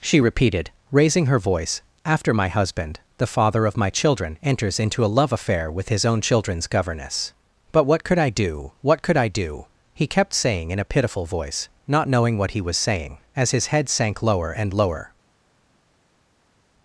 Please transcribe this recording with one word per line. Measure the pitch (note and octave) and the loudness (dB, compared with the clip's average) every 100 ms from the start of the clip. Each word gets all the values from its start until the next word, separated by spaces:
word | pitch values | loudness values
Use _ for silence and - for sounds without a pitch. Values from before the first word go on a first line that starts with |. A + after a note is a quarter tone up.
she | - D#3+ | 4 4
repeated, | A#2 - B2 F#2+ D#2 _ _ | 4 4 2 2 -6 _ _
raising | C#3 D#3 F#3 C3+ | 2 4 4 2
her | C3+ | 2
voice, | G2 F2 D#2+ - _ _ D#3+ | 2 -2 -2 -8 _ _ -4
"after | D#3 - | -2 2
my | A2 F#2+ | 0 2
husband, | G#2+ F#2+ - D#2+ D#2+ _ _ | 0 0 -2 -8 -10 _ _
the | B2 | -2
father | - G#2+ A2+ G#2+ | 2 2 2 0
of | A#2 | 0
my | G2 | -2
children, | - D#3 B2 E2 D#2+ | 0 0 0 -4 -4
enters | C#3+ C3 G#2 - | -2 0 -2 0
into | A2 - | -2 0
a | A2 | 2
love | A2+ C#3+ | 2 2
affair | A2+ - F2+ D#2+ | -2 0 -2 -2
with | E2 - | -6 -2
his | G#2 A#2+ | 0 0
own | A2+ | 0
children's | - A#2+ G#2 F2 - | 2 0 0 -6 -2
governess?" | G#2+ F#2 D#2 C2+ - - _ _ _ _ | -2 -2 -8 -8 -8 -8 _ _ _ _
"But | D#3 C3+ | 2 2
what | E3 | 0
could | - F3 | 2 0
I | C#3+ | 2
do? | G#2+ F#2+ D2+ C2+ _ | 0 -2 -4 -12 _
what | C3 D#3+ | 0 0
could | - C#3+ | 2 2
I | A#2 | 2
do?" | G#2 E2 C#2+ - _ _ | -2 -4 -6 -14 _ _
he | - D3+ | -4 0
kept | F#3+ G3 | 0 0
saying | - C3 F#2+ D#2+ | 0 0 -2 -2
in | G2 | -4
a | G2 | 0
pitiful | D3 A#2 G2+ E2 | 0 0 -4 -4
voice, | F2 D2 - - _ - | -4 -4 -8 -10 _ -2
not | D3 C#3 | -2 2
knowing | B2+ A#2 A2 | 2 2 2
what | F#2+ | 0
he | A2 | -2
was | F2 E2+ | -2 -2
saying, | - F#2+ D2 D2 _ - | -2 -2 -6 -16 _ -2
as | B2 | 0
his | B2+ - | 0 0
head | D3+ D3 | -2 0
sank | - A2 G2 | 0 -2 0
lower | A2+ F#2+ E2 | 0 0 -2
and | E2 G#2 | -4 -2
lower. | G2+ G2 D#2 - _ _ _ _ _ _ _ _ _ _ _ _ _ _ _ _ _ | 2 0 0 -10 _ _ _ _ _ _ _ _ _ _ _ _ _ _ _ _ _